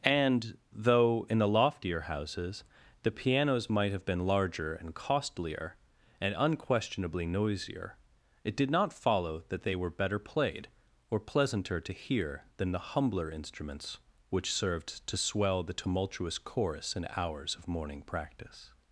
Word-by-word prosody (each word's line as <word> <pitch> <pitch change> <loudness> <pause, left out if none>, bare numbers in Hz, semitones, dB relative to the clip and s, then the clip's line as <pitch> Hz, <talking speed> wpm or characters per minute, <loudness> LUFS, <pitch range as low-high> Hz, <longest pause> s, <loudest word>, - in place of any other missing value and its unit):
And, 130 -4 +5
though 115 0 +5
in 110 0 +4
the 105 - +5
loftier 100 - +4
houses 80 +5 -5 0.4
the - - +2
pianos 130 -3 +3
might 105 -2 +3
have 95 -1 -5
been 90 -1 0
larger 85 -5 +1
and 80 0 -11
costlier, 140 - -2 0.5
and 100 +1 +1
unquestionably 105 - +1
noisier, 100 +2 -2 0.5
it - - -3
did 140 -1 +3
not 200 +6 +4
follow 80 -3 +1
that 95 - -4
they 95 - +1
were 90 -1 -2
better 95 +4 -1
played 105 - -1 0.4
or - - +1
pleasanter 130 -10 +1
to - - -8
hear - - -2
than 95 -2 0
the 90 - -5
humbler 95 - +1
instruments 75 -2 -9 0.3
which - - +1
served 85 -4 -2
to - - -2
swell 95 -3 +2
the 90 - -7
tumultuous 95 -3 -2
chorus - - -2
in - - -4
hours 80 -5 -2
of - - -20
morning 75 -4 -5
practice. - - -9
95 Hz, 145 wpm, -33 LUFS, 85-115 Hz, 0.5 s, And